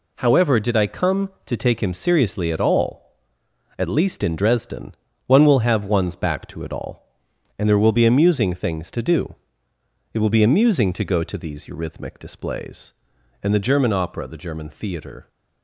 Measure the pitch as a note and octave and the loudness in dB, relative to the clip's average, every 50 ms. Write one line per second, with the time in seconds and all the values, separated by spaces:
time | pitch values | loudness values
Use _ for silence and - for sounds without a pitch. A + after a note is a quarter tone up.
0 | _ _ _ - - A#2+ B2 E3 F#3 D3+ C3+ A2 G2+ A#2+ A2 A2 G#2 G#2 - - | _ _ _ -2 0 2 4 4 4 2 2 0 0 0 0 0 0 0 -2 -2
1 | F3+ F#3 F#3+ G3 G3 F#3+ _ _ _ - - A#2 - B2 A#2+ - A2+ F#2 F2+ - | 0 0 0 0 -4 -6 _ _ _ -6 -6 -2 0 -2 0 0 -2 -2 -2 -2
2 | - F3 F3 E3 B2 G2 - G2+ F2 E2 D#2+ D#2 G2+ C#3+ F3+ C3+ C2+ - - - | 0 0 2 2 2 0 0 -2 -2 -2 0 0 0 0 2 0 0 -2 -6 -14
3 | _ _ _ _ _ _ _ _ _ _ _ _ _ _ _ - F#2 E2 G2 C#3 | _ _ _ _ _ _ _ _ _ _ _ _ _ _ _ -4 -4 -2 0 0
4 | F#3+ F#3+ - - G#2 E2+ E2 D#2 G2 A2 B2 A#2 - _ - A#1+ A1 - - _ | 0 -2 -2 -2 -2 -2 0 0 0 0 0 0 -2 _ -12 -12 -12 -14 -16 _
5 | _ _ _ _ _ - C3 C#3+ D3+ D3 C#3+ B2+ A2 A#2+ A#2 G#2+ G2+ G2 G#2 G2 | _ _ _ _ _ 4 4 6 6 6 4 4 2 2 0 0 0 0 0 2
6 | F#2 F2+ E2 _ - F2 D#2 - - - - D#2+ D#2 D2+ D2 G#1+ G1+ G1+ F2+ _ | 2 0 -2 _ -2 -2 -2 -4 -8 -14 -12 -10 -8 -8 -8 -8 -8 -10 -14 _
7 | _ _ _ _ _ _ _ _ _ _ _ - G#2 G#2+ G#2 G#2 G#2+ A2 G#2 A#2 | _ _ _ _ _ _ _ _ _ _ _ -2 2 2 4 4 4 4 4 4
8 | A#2 A2+ A#2+ C#3 D#3+ F3+ E3 B2 A2 F#2 F2 - - F2+ E2 D#2+ D#2+ - - A#2+ | 4 4 4 6 4 4 4 2 0 0 0 -2 -2 -4 -4 -4 -8 -6 -6 -4
9 | A#2 E3+ F3 C3 - - - _ _ _ _ _ _ _ _ _ _ _ _ _ | 0 0 0 0 0 -4 -10 _ _ _ _ _ _ _ _ _ _ _ _ _
10 | _ _ _ A2+ G#2+ G#2+ G#2 A2 G#2+ A2 C#3+ G3+ A#3 A#3+ G3 C#3 A2 F#2 F2+ - | _ _ _ 0 0 2 4 4 4 4 4 4 4 2 2 2 0 0 0 -2
11 | G2+ E2 F#2+ E2+ E2 - - E2 E2+ D#2+ D2 C#2+ - - D#2+ D#2 E2 D#2+ - - | -2 0 0 -2 0 -2 -6 -8 -6 -8 -10 -10 -10 -12 -8 -6 -6 -8 -8 -10
12 | - C2+ _ _ - D#2+ - _ - D#2 B1+ G#1 G1+ G1+ - - - - _ _ | -12 -12 _ _ -14 -14 -12 _ -6 -6 -6 -6 -8 -10 -12 -14 -14 -16 _ _
13 | _ _ _ _ _ _ _ _ - G2+ G#2 G#2 G2 A#2 C#3 C#3+ C3+ A2+ G#2 F#2+ | _ _ _ _ _ _ _ _ -2 0 0 0 2 0 0 2 2 2 0 0
14 | F2+ E2+ - D#2+ C#2 C2 D2 D2+ D2+ F2 D#2 D#2 D#2 D2+ - - - G2+ F2 D#2 | -2 -4 -4 -10 -10 -10 -10 -10 -8 -8 -6 -6 -8 -10 -10 -8 -8 -6 -6 -8
15 | - - A1 A#1 - _ _ _ _ _ _ _ | -10 -12 -16 -16 -20 _ _ _ _ _ _ _